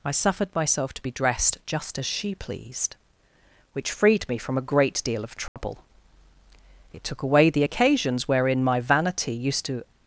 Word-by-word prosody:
I 140 - -3
suffered 195 +6 +2
myself 150 -4 +1
to - - -11
be 130 - -7
dressed 130 -1 +2
just 155 -3 -4
as 135 - -5
she 205 +6 -3
pleased, 190 - -5 0.8
which - - -4
freed 210 0 +3
me 120 - -2
from 130 +4 -5
a 130 0 -4
great 140 -2 +2
deal 115 -3 -3
of 115 - -12
trouble. - - -10 1.1
It - - -18
took - - -7
away 150 +3 +6
the 145 -2 +1
occasions 145 - +2
wherein 130 -1 +2
my 125 -1 +2
vanity 145 +3 +1
used 135 +4 -2
to 130 -4 -6
140 Hz, 175 wpm, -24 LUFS, 130-160 Hz, 1.1 s, away